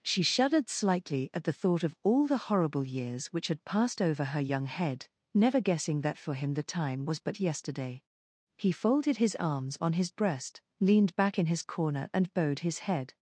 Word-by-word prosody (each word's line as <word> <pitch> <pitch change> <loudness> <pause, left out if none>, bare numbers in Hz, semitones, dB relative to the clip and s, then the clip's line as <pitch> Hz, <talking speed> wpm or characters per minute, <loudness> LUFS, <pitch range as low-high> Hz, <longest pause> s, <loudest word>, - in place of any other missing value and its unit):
She 185 - +2
shuddered 265 - +4
slightly 175 -9 0
at 175 - -5
the 165 -1 0
thought 175 +1 +1
of 165 -2 -1
all 260 +9 +5
the 275 -7 -1
horrible 160 -9 +2
years 130 0 -5
which 170 -1 -3
had 160 -2 -4
passed 225 +2 0
over 155 -5 +1
her 145 +2 -2
young 135 -1 -1
head; 135 -1 -4 0.2
never 250 +5 +5
guessing 160 -6 0
that 150 0 -2
for 150 - -6
him 140 +1 -3
the 150 - -2
time 140 -5 -3
was 160 0 -2
but 210 - -6
yesterday. 145 -7 -4 0.6
He 195 -3 +2
folded 275 - +2
his 230 -2 +2
arms 140 -4 -3
on 165 0 +1
his 180 0 0
breast, 180 - -3 0.2
leaned 200 -2 +5
back 200 0 +2
in 185 - +3
his 165 0 0
corner 150 -5 -3
and 185 0 +1
bowed 150 -6 0
his 170 -1 -2
head. 175 -11 -3
165 Hz, 195 wpm, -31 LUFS, 145-200 Hz, 0.6 s, all